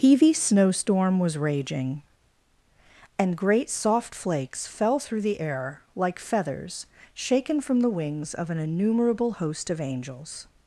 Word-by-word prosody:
HEAVY 280 +4 +8
snowstorm 190 - +4
was 170 -3 0
raging, 140 -2 -3 1.2
and 185 -3 +1
great 205 - +2
soft 230 +2 0
flakes 150 - -4
fell 225 +6 +1
through 235 -7 -4
the 210 -2 -1
air 140 -3 -5
like 180 -1 -1
feathers 180 - -4 0.3
shaken 275 +4 0
from 260 -3 +1
the 240 -3 +2
wings 150 -2 -5
of 170 0 -6
an 170 - -3
innumerable 225 +8 +1
host 170 -3 -4
of 165 - -4
angels. 135 +1 -8
185 Hz, 135 wpm, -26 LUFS, 150-230 Hz, 1.2 s, HEAVY